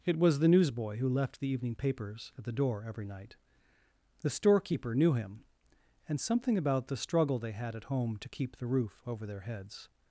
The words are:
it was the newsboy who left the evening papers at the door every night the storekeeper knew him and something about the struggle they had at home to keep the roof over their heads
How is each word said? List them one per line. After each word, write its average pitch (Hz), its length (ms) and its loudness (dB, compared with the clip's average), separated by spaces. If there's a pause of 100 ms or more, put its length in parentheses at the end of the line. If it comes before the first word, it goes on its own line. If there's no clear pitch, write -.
it 170 140 0
was 160 220 6
the 156 80 6
newsboy 120 500 4
who 127 100 0
left 131 320 0
the 139 80 -4
evening 127 280 -2
papers 113 600 -4
at 104 80 -12
the 120 80 -6
door 113 360 -2
every 107 180 -8
night 98 300 -12 (840)
the 143 100 0
storekeeper 104 640 2
knew 156 180 6
him 110 280 -4 (680)
and 151 100 -2
something 233 380 0
about 135 300 0
the 135 100 -4
struggle 147 400 0
they 113 140 -6
had 113 240 -6
at 110 80 -10
home 120 340 -2
to - 120 -12
keep - 280 -6
the 123 100 -6
roof 123 380 0
over 110 220 -8
their 101 140 -8
heads 101 480 -10 (200)